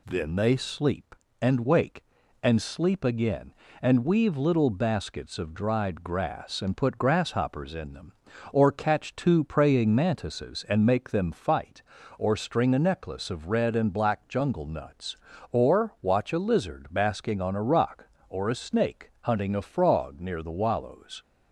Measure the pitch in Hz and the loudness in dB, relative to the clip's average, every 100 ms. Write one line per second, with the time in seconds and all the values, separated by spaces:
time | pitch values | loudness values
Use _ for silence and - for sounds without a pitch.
0 | - 87 78 90 113 131 - - 143 - | -4 -4 -2 0 2 2 -2 -2 -2 -2
1 | _ - _ _ 123 131 117 160 92 - | _ -20 _ _ 0 2 2 0 0 -10
2 | _ _ _ _ 123 113 - - 175 196 | _ _ _ _ 2 2 0 -2 0 0
3 | 127 117 113 73 62 _ - - 123 127 | -2 0 -2 -2 -10 _ -20 -4 2 2
4 | 127 208 226 143 147 170 143 95 113 107 | 4 2 2 0 0 2 2 2 0 0
5 | - - - - 82 85 104 110 101 82 | -4 -10 -10 -8 -8 -4 -2 0 -2 -4
6 | 87 87 82 58 - - 98 - 131 - | -4 -4 -4 -6 -10 -4 -4 0 -2 2
7 | 123 170 170 107 73 73 69 80 76 69 | 2 2 0 -4 -4 -6 -10 -10 -10 -12
8 | - _ - - - 135 139 - - 156 | -20 _ -20 -20 -4 4 4 4 0 0
9 | - - 175 170 143 - 147 131 110 110 | -2 -2 4 4 4 4 4 6 4 4
10 | 180 - 82 - 64 - - 107 107 127 | 2 -2 -6 -10 -12 -12 0 4 4 4
11 | - 107 85 - - 151 - - _ - | 0 0 0 -2 0 0 -2 -18 _ -20
12 | - - 104 107 - 117 127 127 175 180 | -20 -4 0 0 0 2 2 4 2 0
13 | - 65 - 87 80 113 117 113 110 95 | -6 -10 -8 -8 -2 0 2 2 0 2
14 | 107 104 _ 127 139 90 73 78 - _ | 0 0 _ -2 -2 -4 -6 -8 -10 _
15 | - - - - - 120 123 190 226 _ | -14 -14 -20 -20 -4 2 4 2 0 _
16 | 92 98 - 165 208 226 85 67 - 92 | 0 0 0 -4 0 0 -2 -12 -6 0
17 | 104 104 - 101 92 98 110 160 - - | 0 0 -4 -2 -2 -2 2 2 0 -6
18 | - _ _ 92 101 131 - 233 196 - | -20 _ _ -4 -4 -4 -2 0 0 -4
19 | - _ - 110 101 101 - - 180 104 | -20 _ -2 0 0 -2 -4 0 2 2
20 | 67 69 92 82 80 85 110 92 64 65 | 0 -10 -6 -6 -6 -2 0 -2 -4 -18
21 | - - _ _ _ | -18 -18 _ _ _